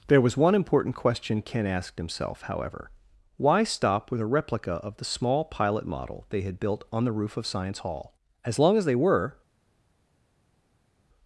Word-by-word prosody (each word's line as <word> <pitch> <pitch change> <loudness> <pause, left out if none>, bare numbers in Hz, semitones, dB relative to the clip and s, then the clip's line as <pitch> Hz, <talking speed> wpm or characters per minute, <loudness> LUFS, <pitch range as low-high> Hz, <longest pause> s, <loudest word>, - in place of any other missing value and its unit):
There 140 -2 +8
was 125 -1 +3
one 165 +8 +6
important 145 -9 +2
question 115 -3 0
Ken 110 0 -3
asked 90 -2 -4
himself, 85 -1 -6
however: - - -7 0.5
Why 150 +10 +5
stop 105 - 0
with 125 - -2
a 110 - -1
replica 115 - -1
of 105 +3 -10
the - - -9
small 130 +5 0
pilot 105 -7 -1
model - - -8
they 105 - -2
had 95 -1 -7
built 105 -1 -3
on 115 +1 0
the 125 - +1
roof 105 -1 -4
of 120 - -4
Science 95 -2 -4
Hall? - - -9 0.3
As 120 - -3
long 170 +9 +7
as 210 - +2
they 130 -4 +3
were - - +3
115 Hz, 175 wpm, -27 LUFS, 105-140 Hz, 0.5 s, There